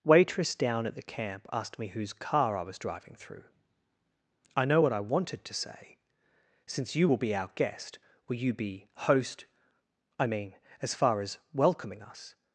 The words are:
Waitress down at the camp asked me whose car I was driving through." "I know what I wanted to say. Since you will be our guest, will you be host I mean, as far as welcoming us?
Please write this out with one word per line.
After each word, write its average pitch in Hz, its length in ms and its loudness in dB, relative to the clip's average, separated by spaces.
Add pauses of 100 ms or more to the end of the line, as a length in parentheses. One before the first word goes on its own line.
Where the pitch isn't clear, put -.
Waitress 170 520 6
down 117 300 0
at 120 100 -4
the 120 60 -10
camp 101 500 -8
asked - 260 -6
me 113 100 -6
whose 104 260 -6
car 120 440 0
I 90 60 -4
was 92 160 -12
driving - 360 -8
through." - 300 -18 (1080)
"I 131 100 2
know 151 160 6
what 143 120 6
I 104 80 0
wanted 117 440 -4
to - 100 -14
say. - 440 -12 (680)
Since - 300 -6
you 170 120 4
will 139 120 4
be 107 180 0
our 95 200 -4
guest, - 440 -4 (280)
will 131 80 -4
you 123 180 -2
be 101 420 -8
host - 500 0 (760)
I 139 60 2
mean, 107 320 -4 (260)
as 127 120 -6
far 113 260 2
as 101 200 -8 (120)
welcoming 135 500 0
us? - 340 -20 (180)